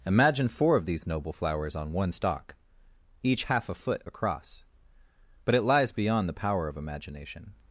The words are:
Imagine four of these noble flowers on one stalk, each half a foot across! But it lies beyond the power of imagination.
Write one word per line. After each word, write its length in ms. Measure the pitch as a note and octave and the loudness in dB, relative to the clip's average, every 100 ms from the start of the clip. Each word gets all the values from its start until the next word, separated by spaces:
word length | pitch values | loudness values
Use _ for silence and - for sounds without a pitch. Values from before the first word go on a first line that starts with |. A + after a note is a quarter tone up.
Imagine 420 | F#2+ G2+ C#3+ C#3 B2+ | 2 4 4 4 -2
four 300 | - D#3 C#3 | 2 4 4
of 80 | |
these 200 | E2 E2 | 2 -2
noble 260 | - D#2+ D2+ | -2 -4 -4
flowers 440 | - E2 D#2 D2+ | -4 -2 -2 -2
on 180 | D#2 D2+ | -4 -4
one 180 | E2+ F#2+ | -2 -2
stalk, 460 | - G2 D2 - - _ _ - _ _ _ | 0 -2 -2 -8 -20 _ _ -20 _ _ _
each 220 | B2+ B2+ | 0 0
half 240 | - B2+ - | 0 -2 -2
a 60 | |
foot 260 | F2 - - | -8 -4 -4
across! 580 | - - G#2+ C#2+ - - - _ - - - _ - - | -6 -4 -4 -4 -8 -16 -18 _ -20 -20 -20 _ -20 -6
But 120 | - | 2
it 80 | B2 | 2
lies 280 | A2+ C#3+ C3+ | 6 4 4
beyond 380 | - G#2 A2 F2+ | 0 2 2 0
the 40 | |
power 340 | D2+ G2+ G2 D#2 | -2 -2 0 -2
of 100 | D2 | -6
imagination. 760 | D2 D2 D2+ D2 C#2+ D#2+ G2+ - - | -8 -8 -10 -14 -14 -14 -16 -20 -20